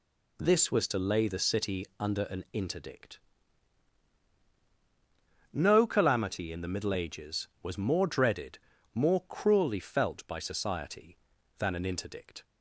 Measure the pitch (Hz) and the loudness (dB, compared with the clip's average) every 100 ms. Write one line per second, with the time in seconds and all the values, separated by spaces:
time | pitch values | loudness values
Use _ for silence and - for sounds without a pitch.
0 | _ _ _ - 151 175 - 120 - 98 | _ _ _ -4 2 2 4 0 0 -2
1 | 95 110 110 92 - 110 - 95 95 _ | 0 0 0 -2 0 -2 -2 -6 -6 _
2 | 104 101 107 92 - 113 92 85 76 - | -2 0 -2 -6 -6 -6 -4 -6 -10 -16
3 | - - _ _ _ _ _ _ _ _ | -20 -20 _ _ _ _ _ _ _ _
4 | _ _ _ _ _ _ _ _ _ _ | _ _ _ _ _ _ _ _ _ _
5 | _ _ _ _ _ - 185 214 233 214 | _ _ _ _ _ 0 6 6 6 4
6 | 165 120 101 - 82 82 85 98 101 92 | 4 4 0 -4 -8 -6 -2 -2 0 0
7 | 85 - 76 - - _ 95 92 101 170 | -2 -6 -10 -10 -10 _ -8 -4 0 2
8 | 190 - 127 101 69 - _ _ _ 110 | 2 2 2 2 -6 -14 _ _ _ 0
9 | 147 185 _ - 208 208 160 101 - - | 2 2 _ -2 4 4 2 -2 -2 0
10 | 104 - - 82 - - 104 87 71 - | 0 -4 -8 -8 -6 -6 -4 -4 -6 -12
11 | 85 - _ _ _ _ 101 87 92 90 | -18 -20 _ _ _ _ -2 -2 -4 -4
12 | 80 - - - _ _ | -8 -14 -16 -20 _ _